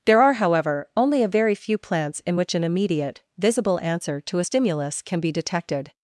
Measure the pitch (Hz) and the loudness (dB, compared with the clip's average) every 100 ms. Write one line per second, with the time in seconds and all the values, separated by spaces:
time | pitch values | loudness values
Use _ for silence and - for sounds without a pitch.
0 | - 220 269 240 190 165 156 143 - - | 6 6 6 4 2 2 2 -4 -2 0
1 | 269 285 214 208 220 202 - 214 - 170 | 2 2 2 2 2 0 -2 -4 -2 -2
2 | 151 - - 175 180 175 165 180 202 156 | -2 -6 -2 -2 -2 -2 -2 -2 0 -2
3 | 143 - _ - 196 233 202 180 165 170 | -4 -8 _ -2 0 0 0 -2 -2 -4
4 | - 143 - 175 175 262 240 151 143 - | -4 -8 -4 -4 -2 0 0 -2 -4 -8
5 | - 175 165 160 - 170 - 139 135 _ | -6 -4 -2 -4 -4 -6 -4 -8 -8 _
6 | _ | _